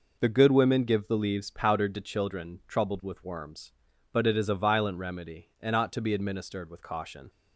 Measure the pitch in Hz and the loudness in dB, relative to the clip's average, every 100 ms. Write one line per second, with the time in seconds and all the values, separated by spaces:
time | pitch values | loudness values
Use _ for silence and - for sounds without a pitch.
0 | _ _ 120 110 139 135 131 131 117 110 | _ _ 0 6 8 8 6 4 4 0
1 | - 110 104 101 98 - 110 104 101 101 | 2 0 2 -2 -4 -2 2 2 0 -4
2 | - 107 98 95 85 87 _ - 104 98 | -6 -4 -4 -6 -10 -14 _ -2 -2 -4
3 | 95 87 90 85 76 78 - _ _ _ | -8 -10 -10 -10 -10 -16 -20 _ _ _
4 | _ 117 113 107 104 98 104 110 104 90 | _ 0 2 2 0 0 2 2 0 -4
5 | 92 90 85 82 _ _ 110 113 113 - | -8 -8 -10 -14 _ _ -2 -2 -2 -4
6 | 110 101 98 95 - 95 82 85 - 82 | -2 -2 -2 -6 -8 -12 -12 -16 -10 -8
7 | 80 - 67 _ _ | -8 -14 -18 _ _